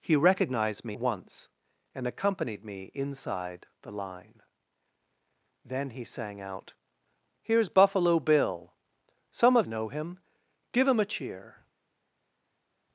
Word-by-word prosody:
He 160 - +3
recognized 130 - +3
me 110 -3 -7
once, 115 -7 -4 0.5
and 125 -1 -3
accompanied 125 - -2
me 95 -2 -10
inside 135 -11 -5 0.2
the - - -12
line; 95 -3 -10 1.2
then 130 +2 -4
he 125 +1 -9
sang 105 -4 -8
out: 95 -1 -9 0.7
"Here's 225 -3 +2
Buffalo 190 -3 +6
Bill. 140 - +2 0.6
Some 245 +1 +6
of 230 - +4
know 110 0 -4
him; 160 +6 -7 0.5
give 260 +2 +4
him 250 -5 +5
a 205 - +2
cheer!" 215 - -8
130 Hz, 115 wpm, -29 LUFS, -, 1.2 s, Buffalo